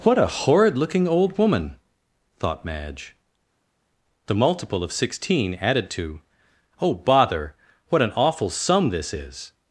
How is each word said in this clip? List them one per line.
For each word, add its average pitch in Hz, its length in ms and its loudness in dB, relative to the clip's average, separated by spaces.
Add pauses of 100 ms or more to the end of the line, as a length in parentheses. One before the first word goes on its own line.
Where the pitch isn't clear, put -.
"What 240 140 6
a 156 80 6
horrid 151 540 2
looking 180 280 0
old 180 300 0
woman!" 120 400 0 (640)
thought 80 260 -4
Madge. 76 500 -10 (1120)
"The 107 80 0
multiple 120 500 0
of 82 80 -8
sixteen 117 640 -2
added 107 440 -2
to 78 220 -8 (600)
Oh, 165 140 0
bother! 92 640 0 (320)
what 160 120 2
an 110 120 2
awful 120 380 0
sum 175 400 0
this 82 220 -6
is!" 69 380 -12 (200)